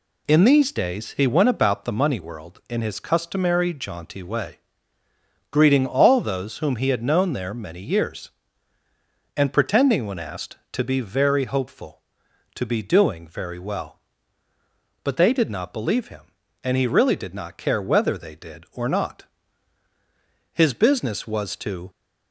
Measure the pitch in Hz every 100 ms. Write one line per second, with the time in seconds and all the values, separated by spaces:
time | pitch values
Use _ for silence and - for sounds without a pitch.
0 | _ _ - 156 208 294 277 - 90 92
1 | - - 135 139 233 214 107 101 - 107
2 | 147 113 80 80 80 - _ 120 113 -
3 | - 165 - 190 180 175 175 147 - 87
4 | 82 98 90 113 82 - _ _ _ _
5 | _ _ _ _ _ 147 151 139 131 131
6 | 190 262 120 92 101 - 151 117 135 123
7 | 120 160 190 113 92 117 92 80 104 202
8 | 104 - - _ _ _ _ _ _ _
9 | _ _ _ - 143 143 - 226 277 180
10 | 107 90 78 82 - - _ - 127 135
11 | 104 117 143 143 120 139 131 - 78 -
12 | _ _ _ _ _ - 113 117 101 185
13 | 165 82 85 - 90 87 95 98 76 _
14 | _ _ _ _ _ _ _ _ _ _
15 | - 131 185 262 156 98 90 113 117 240
16 | - - _ _ _ _ 131 131 123 151
17 | 269 127 92 95 87 - 143 113 98 170
18 | 208 95 82 78 82 78 - - 123 185
19 | 143 - - _ _ _ _ _ _ _
20 | _ _ _ _ _ - 156 120 247 277
21 | 127 104 - 107 104 - 113 92 90 _
22 | _ _ _